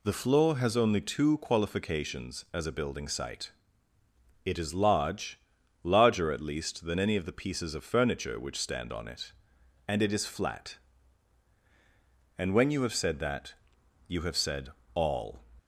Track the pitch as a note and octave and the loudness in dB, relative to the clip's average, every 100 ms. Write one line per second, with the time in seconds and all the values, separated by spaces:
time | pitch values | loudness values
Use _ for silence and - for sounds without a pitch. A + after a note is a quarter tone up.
0 | G#2 - B2 C#3+ D#3+ C#3 B2 A2+ A2+ G#2 | -2 -2 2 4 4 2 2 2 4 2
1 | - - D3 D3+ - A2+ G2+ G2+ - D#2 | 0 2 2 2 2 2 2 -2 -2 -2
2 | C#2+ C#2 B1 - - F2 D#2 D2 C#2+ C#2 | -2 -8 -10 -12 -8 -6 -4 -4 -6 -6
3 | C#2+ - A#1+ G#1+ - _ _ _ _ _ | -6 -6 -6 -8 -14 _ _ _ _ _
4 | _ _ _ _ F#2+ F2 D#2 F2 G#2 F2+ | _ _ _ _ -4 -4 -4 2 4 4
5 | D2 G2 - - _ _ _ _ E2+ G2 | 2 -2 -10 -12 _ _ _ _ 4 8
6 | A#2+ A2 D#2+ C2 D2+ D2+ - - E2 F2 | 8 6 -2 -2 -4 -4 -6 -8 -4 0
7 | G2+ G#2 E2 - F#2+ F2+ E2+ D2 - A#2 | 2 0 -2 -8 -6 -4 -6 -8 0 2
8 | B2 E2+ C2+ A#1 C2+ - - B1+ A#1+ A1 | 4 2 -4 -6 -6 -6 -6 -6 -6 -8
9 | A1+ B1 - - _ _ _ _ - G#2 | -10 -12 -14 -16 _ _ _ _ -2 2
10 | G#2 G#2 - - E2 A1 - - _ _ | 2 2 -2 -4 -4 -4 -14 -18 _ _
11 | _ _ _ _ _ _ _ _ _ _ | _ _ _ _ _ _ _ _ _ _
12 | _ _ _ - F#2 G2+ C#3 D3 B2 - | _ _ _ -4 2 4 4 2 0 0
13 | F2+ D2 D2 C#2 - - _ _ _ _ | -2 -2 -4 -6 -10 -20 _ _ _ _
14 | - F2 E2 D2+ - C#2+ C2+ - _ F2 | -6 -4 -2 -2 -2 -4 -8 -18 _ 0
15 | D#2 B1+ G#1+ - - - | 2 0 -6 -14 -20 -20